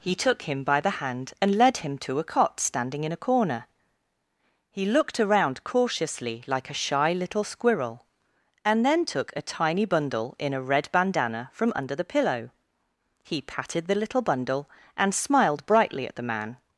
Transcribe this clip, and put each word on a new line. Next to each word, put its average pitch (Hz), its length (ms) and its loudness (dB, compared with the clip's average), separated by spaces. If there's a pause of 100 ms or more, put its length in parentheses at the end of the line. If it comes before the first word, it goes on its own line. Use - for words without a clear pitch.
He 180 140 -2
took 247 260 0
him 139 220 -4
by 143 180 4
the 196 160 -2
hand 131 420 -6
and 202 200 2
led 254 180 6
him 139 220 -6
to 131 180 -4
a 160 60 -2
cot - 360 2
standing 131 440 -4
in 156 80 -2
a 170 120 -8
corner. 196 440 0 (1040)
He 190 160 -4
looked 262 320 0
around 196 440 2
cautiously 135 840 -2
like 131 240 -2
a - 100 -6
shy 147 320 2
little 180 300 -2
squirrel 151 640 -2 (580)
and 220 180 4
then 311 220 4
took - 300 -4
a - 80 -6
tiny 170 420 0
bundle 135 540 0
in 139 160 -2
a 131 60 -2
red 139 300 2
bandana 135 600 0
from 233 200 0
under 139 240 -4
the 175 140 -6
pillow. 131 400 0 (760)
He 151 160 -4
patted - 460 -8
the 202 140 0
little 233 200 -2
bundle 135 480 -2 (280)
and 196 160 2
smiled 190 540 2
brightly 208 400 2
at - 80 -14
the 120 160 -6
man. 110 280 -8 (180)